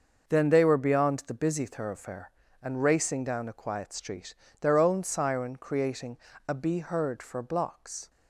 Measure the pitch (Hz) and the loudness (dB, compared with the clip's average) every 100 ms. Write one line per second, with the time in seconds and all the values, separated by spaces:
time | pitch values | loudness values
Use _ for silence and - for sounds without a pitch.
0 | _ _ _ 156 151 160 165 147 139 139 | _ _ _ 2 6 6 8 4 4 4
1 | 143 139 - 120 156 151 120 - 107 98 | 2 0 -8 -2 -2 -2 -6 -6 -8 -8
2 | - 95 - _ _ _ 127 131 143 156 | -12 -14 -14 _ _ _ -8 0 2 2
3 | - 135 131 120 117 - - 104 95 - | 0 -4 -4 -6 -6 -10 -6 -6 -8 -14
4 | - 92 - - - _ 151 151 170 190 | -12 -12 -12 -20 -20 _ 2 4 4 2
5 | 180 - 143 131 123 131 - 143 135 127 | -4 -2 -2 -2 -4 -10 -4 -2 -2 -4
6 | 123 120 - - - 139 160 175 156 170 | -10 -14 -20 -14 -8 -4 -2 -4 -2 -2
7 | 151 120 - 127 123 170 156 - - - | -2 -4 -8 -10 -4 -4 -4 -8 -16 -16
8 | - _ | -16 _